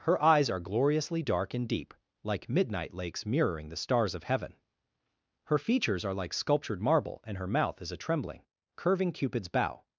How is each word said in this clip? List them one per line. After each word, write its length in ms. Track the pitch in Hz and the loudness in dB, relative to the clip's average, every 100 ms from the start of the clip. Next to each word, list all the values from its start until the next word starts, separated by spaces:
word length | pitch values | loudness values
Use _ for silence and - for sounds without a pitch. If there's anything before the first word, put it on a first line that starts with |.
Her 160 | - 175 | 2 4
eyes 280 | 156 151 131 | 6 6 4
are 100 | 92 | 0
gloriously 600 | 90 107 143 151 - 165 | -2 2 2 2 0 -4
dark 340 | 143 90 98 | 0 0 0
and 140 | 120 120 | -4 -2
deep, 260 | 101 - - _ _ | -2 -4 -18 _ _
like 240 | 107 101 - | -4 -4 0
midnight 460 | 143 147 95 80 | 0 0 -2 -4
lakes 320 | 90 90 - | -4 -6 -4
mirroring 420 | 104 139 120 80 78 | -2 2 2 0 -6
the 80 | |
stars 400 | 80 - 123 104 | -10 0 2 2
of 80 | 87 | -2
heaven. 320 | - 131 90 - _ _ _ _ _ _ _ _ | -2 -2 -2 -14 _ _ _ _ _ _ _ _
Her 120 | - 151 | 0 0
features 480 | - 247 - 92 | 2 0 2 -2
are 80 | 98 | -2
like 180 | 95 87 | -4 -4
sculptured 500 | - - 147 - 98 | -4 0 0 0 -2
marble 400 | 113 160 104 - | 2 2 0 -10
and 120 | 113 95 | -8 -6
her 100 | 92 | 0
mouth 340 | 135 110 - | 0 0 -2
is 100 | 85 | -10
a 60 | 87 | -8
trembling, 460 | - 165 90 71 _ _ _ - | -2 -2 -2 -10 _ _ _ -4
curving 340 | 180 185 185 | 0 2 0
Cupid's 380 | 160 131 123 92 | -2 -2 -2 -2
bow. 340 | 135 90 60 _ | 0 0 -4 _